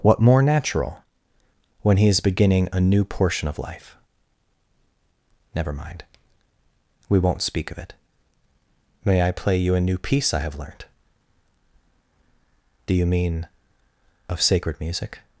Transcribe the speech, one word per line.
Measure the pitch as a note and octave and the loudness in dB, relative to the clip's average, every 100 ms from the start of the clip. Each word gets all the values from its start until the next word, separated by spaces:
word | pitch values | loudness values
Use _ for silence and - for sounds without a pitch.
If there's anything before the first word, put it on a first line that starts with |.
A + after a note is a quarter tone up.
"What | - - | 4 6
more | A#2 C3 | 6 6
natural, | C#3 D3+ - D#2+ C2 - _ _ _ _ _ _ _ _ | 4 0 0 -4 -4 -8 _ _ _ _ _ _ _ _
when | G#2 G2 | 0 4
he | G#2 | 4
is | F#2+ | 4
beginning | G2+ F#2+ G2+ F#2+ F2+ | 0 2 4 4 0
a | F#2 | 0
new | F#2+ G2+ | 2 2
portion | G2 - F#2 - D#2 | 0 -2 -2 -2 -6
of | D2 | -8
life? | C2+ - - - _ _ _ _ _ _ _ _ _ _ _ _ _ _ _ | -10 -14 -20 -20 _ _ _ _ _ _ _ _ _ _ _ _ _ _ _
Never | - D#2 | -6 -6
mind; | D2 C#2+ E2 - _ _ _ _ _ _ _ _ _ _ | -8 -10 -14 -20 _ _ _ _ _ _ _ _ _ _
we | G2 | 0
won't | F2+ - | 0 -2
speak | - E2+ D#2+ | -6 -8 -8
of | - | -14
it. | E2 - _ _ _ _ _ _ _ _ _ _ | -16 -20 _ _ _ _ _ _ _ _ _ _
May | G#2+ F#2 | 0 2
I | F2+ | 2
play | - - F#2 | 0 -2 0
you | F2+ | 2
a | F#2 | 0
new | F2+ F#2 | 0 -2
piece | - C#3 - | -2 -2 -2
I | D#2 | -4
have | D2+ | -6
learnt?" | D2 C#2+ - - _ _ _ _ _ _ _ _ _ _ _ _ _ _ _ _ _ _ _ | -10 -14 -18 -20 _ _ _ _ _ _ _ _ _ _ _ _ _ _ _ _ _ _ _
"Do | - | -2
you | F#2 | 0
mean, | F2 F2+ F2+ E2 D#2+ _ _ _ _ _ _ _ - | 2 0 -2 -4 -8 _ _ _ _ _ _ _ -10
of | F2 | -4
sacred | - F2+ E2 D#2 | 0 0 -2 -8
music?" | D#2+ E2+ - - _ _ | -8 -8 -10 -14 _ _